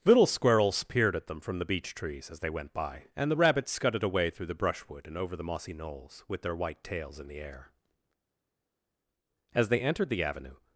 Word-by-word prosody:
Little 230 +6 +10
squirrels 110 -6 +4
peered - - +3
at - - -6
them 80 - -8
from 90 +4 -6
the 90 - -3
beech 90 -3 -3
trees 70 -2 -9
as - - -14
they - - -3
went - - -8
by, - - -6
and 140 +2 0
the 155 - +2
rabbits 160 -5 +5
scudded 120 -4 +1
away 95 -5 +1
through - - -10
the - - -5
brushwood 70 -1 -4
and 80 - -13
over 90 0 -5
the 85 - -9
mossy 85 +2 -7
knolls, 80 -4 -13
with - - -6
their 85 - -3
white 80 -2 -6
tails 75 -2 -8
in 70 - -13
the 75 0 -13
air. 70 -3 -13 1.8
As 120 -2 +4
they 120 +1 +3
entered 160 +9 0
the 90 - 0
avenue 70 -3 -5
85 Hz, 210 wpm, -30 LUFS, 75-115 Hz, 1.8 s, Little